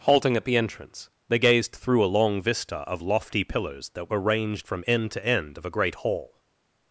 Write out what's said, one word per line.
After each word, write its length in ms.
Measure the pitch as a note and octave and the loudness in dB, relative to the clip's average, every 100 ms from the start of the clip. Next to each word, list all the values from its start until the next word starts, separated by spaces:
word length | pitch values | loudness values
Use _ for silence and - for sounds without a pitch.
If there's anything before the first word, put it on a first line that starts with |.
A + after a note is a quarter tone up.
Halting 340 | - C#3+ C3+ | 4 4 4
at 100 | A#2 | 0
the 120 | C3 A#2+ | 2 0
entrance, 540 | A2+ - D2 - - _ _ | 0 -6 -16 -18 -20 _ _
they 80 | A#2 | 4
gazed 360 | A#2+ A#2+ A2 | 6 4 2
through 300 | - - B2 | -6 2 4
a 60 | G2 | 4
long 320 | G#2 A2 G2+ | 4 2 2
vista 360 | F#2 A#2 - D#2+ | -2 -4 -6 -10
of 260 | C#2+ F2 | -6 -6
lofty 420 | F2 G#2+ - G#2 | -2 -2 0 -4
pillars 460 | F#2+ A#2+ F2 C#2 - | -2 -4 -4 -8 -12
that 180 | F2 F2 | -12 -4
were 100 | G#2 | -2
ranged 460 | G2 A2 G#2+ G#2 - | 0 0 -2 -6 -6
from 180 | F2+ F2 | -6 0
end 260 | A#2+ A2 | 0 -2
to 120 | - | -4
end 320 | G#2+ A#2 D2+ D2 | -2 -2 -4 -10
of 80 | |
a 60 | E2+ | -8
great 240 | G#2 F#2 | -2 -2
hall. 400 | - A#2 F#2 C2 _ _ _ _ _ _ | -2 -4 -4 -8 _ _ _ _ _ _